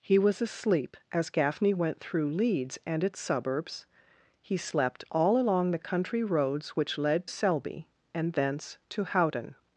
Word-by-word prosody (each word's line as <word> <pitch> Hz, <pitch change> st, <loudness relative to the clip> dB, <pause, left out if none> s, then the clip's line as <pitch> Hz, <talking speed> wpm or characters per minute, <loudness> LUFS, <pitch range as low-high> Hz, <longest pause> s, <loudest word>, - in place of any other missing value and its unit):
He 195 Hz, -, +6 dB
was 200 Hz, +1 st, +4 dB
asleep 210 Hz, -, 0 dB
as 165 Hz, -1 st, 0 dB
Gaffney 165 Hz, +7 st, +2 dB
went 165 Hz, -3 st, -1 dB
through 155 Hz, -4 st, -1 dB
Leeds 175 Hz, -, 0 dB
and 165 Hz, +2 st, -1 dB
its 195 Hz, 0 st, -2 dB
suburbs; 135 Hz, +5 st, -3 dB, 0.5 s
he 195 Hz, -, -3 dB
slept 145 Hz, -7 st, -1 dB
all 170 Hz, +9 st, +5 dB
along 185 Hz, -7 st, +3 dB
the 170 Hz, -, 0 dB
country 185 Hz, +8 st, -1 dB
roads 150 Hz, -6 st, 0 dB
which 150 Hz, -2 st, -1 dB
led 150 Hz, +4 st, +1 dB
Selby 165 Hz, -4 st, -1 dB, 0.3 s
and 165 Hz, 0 st, -1 dB
thence 140 Hz, 0 st, -2 dB
to 205 Hz, -, -2 dB
Howden. 165 Hz, -, 0 dB
170 Hz, 155 wpm, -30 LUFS, 150-195 Hz, 0.5 s, He